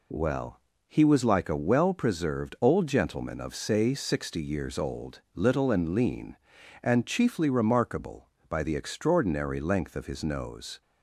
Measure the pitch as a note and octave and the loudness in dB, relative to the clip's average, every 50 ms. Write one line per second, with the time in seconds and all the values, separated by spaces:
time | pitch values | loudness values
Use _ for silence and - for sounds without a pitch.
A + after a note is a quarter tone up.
0 | _ _ - - D#2+ D#2 C#2 C2 A#1+ A#1+ - _ _ _ _ _ _ _ - D3+ | _ _ -4 -2 -2 -2 -2 -2 -6 -8 -12 _ _ _ _ _ _ _ 2 4
1 | D#3 D3 D3+ C3 B2+ A#2 G2+ F#2 E2 - D#2+ D2 D2 E2+ A#2 C#3+ E3+ F#3+ F#3 - | 6 6 6 4 6 4 4 4 2 0 -2 -2 2 2 4 4 4 2 0 0
2 | - A#2+ F#2 D#2 F2 D#2 C#2+ C#2 C#2+ C#2 - _ A#2+ B2 D#3+ G3+ F3+ C#3 C3+ A#2+ | -2 -2 0 0 -2 -2 -2 -4 -6 -8 -4 _ 4 4 4 4 2 2 2 2
3 | F2 - - C2+ B1 B1 B1 B1+ B1+ C2 - - - - A2 G#2 A2 A#2+ C3+ - | 2 0 -2 -6 -8 -6 -8 -8 -10 -10 -10 -10 -2 0 2 2 2 0 0 -4
4 | - - D3+ C3 - - - F2 D2+ C#2 D2+ D2 C2+ C2 - - E2 C2+ A#1+ A#1+ | -4 -4 -4 -4 -4 -6 -6 -6 -4 -4 -4 -4 -4 -6 -4 -4 -4 -4 -4 -8
5 | A#1+ C2 - - _ _ _ - F2+ B2 B2+ C#3 C3+ C3 A2 F2+ E2+ D#2+ F2 A2+ | -10 -14 -16 -18 _ _ _ 2 2 2 4 4 2 2 2 2 2 2 2 2
6 | B2+ F2+ B1 A1+ G#1+ G1+ - _ _ _ - - - - - - - C3 A#2+ A#2+ | 0 0 -2 -4 -10 -14 -16 _ _ _ -20 -20 -20 -20 -20 -6 0 2 2 2
7 | A2+ - - - A#3+ A#3+ - - E3 C#3+ B2+ B2 A2 G#2+ A#2+ B2 A2+ - - D2+ | 2 0 0 2 2 2 2 0 0 2 2 2 2 4 4 2 2 0 -4 -8
8 | B1 A#1 A1+ A1 - _ _ _ _ _ D#2+ D#2+ D2 D2+ D2+ C#2 - - - - | -8 -8 -14 -14 -20 _ _ _ _ _ -2 -2 0 0 -2 -2 -4 -8 -12 -4
9 | - D3+ F3 F3 B2+ F#2 D2+ D2 D2 C#2 C2+ C#2 D2 E2+ G2 F#2+ D#2 - - C#2+ | 0 2 2 2 2 2 0 0 -2 -2 -4 -4 0 0 0 0 -2 -4 -8 -10
10 | C2+ - C#2 C2+ - D#2 C#2+ C#2 B1 A#1+ A#1 A1+ - - - - _ _ _ _ | -8 -8 -8 -4 -4 -4 -2 -4 -6 -8 -12 -14 -14 -14 -16 -16 _ _ _ _